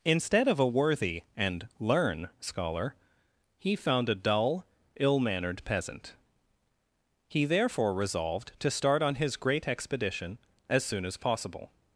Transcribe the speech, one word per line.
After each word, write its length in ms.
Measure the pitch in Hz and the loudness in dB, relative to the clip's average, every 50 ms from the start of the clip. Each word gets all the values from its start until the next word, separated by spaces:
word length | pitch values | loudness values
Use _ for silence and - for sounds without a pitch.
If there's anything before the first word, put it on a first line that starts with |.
| _ | _
Instead 440 | 165 160 165 - - - 214 262 | 4 2 2 2 2 4 4 4
of 120 | 269 208 139 | 4 4 4
a 60 | 131 | 4
worthy 580 | 127 117 131 143 156 151 - 110 90 82 85 - _ _ | 4 4 4 4 4 2 2 0 -2 -2 -4 -8 _ _
and 320 | - 101 95 90 85 - - _ _ | -2 0 0 0 -2 -8 -12 _ _
learn 500 | 110 107 131 175 175 113 80 80 82 - _ _ | 0 2 2 2 2 0 -2 -4 -8 -10 _ _
scholar, 560 | - - - - 90 82 82 82 101 143 - _ _ _ _ _ _ _ _ _ _ _ _ | -12 -8 -6 -4 -4 -2 -2 -2 -4 -6 -6 _ _ _ _ _ _ _ _ _ _ _ _
he 180 | _ - 190 208 | _ -2 -2 -2
found 340 | 190 - 160 131 127 120 117 | 0 0 0 2 2 2 0
a 60 | 107 | -2
dull 500 | 95 - 110 104 107 110 127 160 185 - _ _ _ _ _ _ - | 0 2 2 2 2 2 0 -2 -4 -8 _ _ _ _ _ _ 0
ill 200 | 139 139 139 139 | 2 2 2 2
mannered 440 | 123 113 95 90 87 87 90 - - | 2 0 0 -2 -2 -4 -4 -6 -4
peasant. 480 | - 113 92 - - - - - - - _ _ _ _ _ _ _ _ _ _ _ _ _ _ _ _ _ _ _ _ _ _ | -2 -2 -2 -2 -4 -12 -12 -16 -18 -20 _ _ _ _ _ _ _ _ _ _ _ _ _ _ _ _ _ _ _ _ _ _
He 180 | _ - 156 147 | _ 0 0 2
therefore 480 | 143 165 190 233 247 - - 113 104 95 | 2 2 2 2 0 0 0 0 2 2
resolved 580 | 95 101 98 - 87 82 82 82 98 - - - _ | 0 -2 0 -2 -2 -2 -2 -4 -6 -8 -10 -12 _
to 120 | - 147 | -2 -2
start 300 | - - - 139 139 151 | -2 2 2 2 2 4
on 140 | 156 143 139 | 2 0 0
his 220 | 135 151 139 123 | 0 -2 -2 -2
great 300 | - - 131 139 156 - | -2 -2 -2 -2 0 -2
expedition 680 | 143 127 - - - 143 123 107 95 - - - 87 104 - _ _ _ _ _ - | -4 -6 -6 -4 -6 -4 -2 -2 -4 -4 -4 -8 -8 -10 -12 _ _ _ _ _ 0
as 160 | 120 135 - | 0 0 0
soon 200 | - 113 98 90 | 0 -4 -4 -4
as 120 | 90 - | -6 -8
possible. 540 | - - 127 113 - - 101 - 82 - - _ _ _ _ _ | -4 -2 -2 -2 -2 -4 -12 -12 -12 -16 -16 _ _ _ _ _